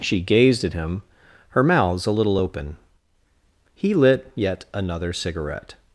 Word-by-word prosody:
She 105 Hz, -, 0 dB
gazed 115 Hz, +7 st, +4 dB
at -, -, -2 dB
him, 85 Hz, +4 st, -6 dB, 0.5 s
her 130 Hz, -, +3 dB
mouths 95 Hz, -, +2 dB
a 105 Hz, -, +1 dB
little 105 Hz, -2 st, +1 dB
open. 80 Hz, -5 st, -5 dB, 1.0 s
He 200 Hz, +1 st, -1 dB
lit 130 Hz, -3 st, +4 dB
yet 95 Hz, -5 st, -3 dB
another 90 Hz, -3 st, -5 dB
cigarette. 80 Hz, -5 st, -7 dB
95 Hz, 140 wpm, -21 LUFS, 85-125 Hz, 1.0 s, gazed